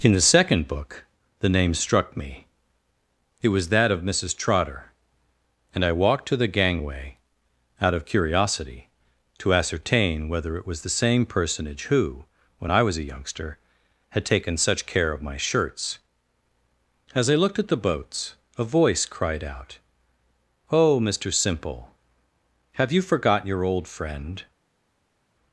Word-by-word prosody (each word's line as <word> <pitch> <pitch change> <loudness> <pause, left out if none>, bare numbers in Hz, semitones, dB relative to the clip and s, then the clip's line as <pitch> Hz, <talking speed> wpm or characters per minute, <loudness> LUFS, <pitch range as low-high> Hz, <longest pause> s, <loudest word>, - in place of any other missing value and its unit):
In 115 - +7
the 95 - +3
second 170 - +7
book 75 +1 -10 0.4
the 100 - +2
name 90 -2 +3
struck 80 - +1
me; 70 -3 -11 1.0
it 115 - +4
was 95 -5 0
that 115 +1 +5
of 90 -4 -1
Missus 95 -3 -1
Trotter, - - -2 0.8
and 90 0 +1
I 85 - +2
walked 100 +10 +2
to 140 - +1
the 120 -2 +2
gangway, 75 - -1 0.6
out 90 -1 +2
of 85 -4 -4
curiosity, 85 - -1 0.5
to 95 - +1
ascertain 80 -1 +1
whether 85 0 -4
it 90 - -12
was 85 -4 -7
the 95 - -2
same 120 0 +3
personage 75 -7 -3
who, - - 0 0.3
when - - -6
I - - +5
was 105 -8 0
a 80 -2 -7
youngster, 75 +3 -10 0.5
had - - -3
taken 85 - 0
such 80 - +1
care 85 -4 0
of 75 -1 -8
my 70 -2 -9
shirts. 70 - -2 1.1
As 125 +1 +1
I 150 - +6
looked 195 +6 +1
at 210 - 0
the - - -1
boats, - - -4 0.2
a 120 - -1
voice 160 +8 +3
cried - - -5
out, - - -13 0.9
"Oh, 155 -4 +5
Mister 100 -2 -1
Simple, 80 - -1 0.8
have 130 +4 0
you 185 - +5
forgot 140 - +2
your 95 -2 -2
old 95 -1 -2
friend? 80 +4 -10
90 Hz, 150 wpm, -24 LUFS, 80-115 Hz, 1.1 s, In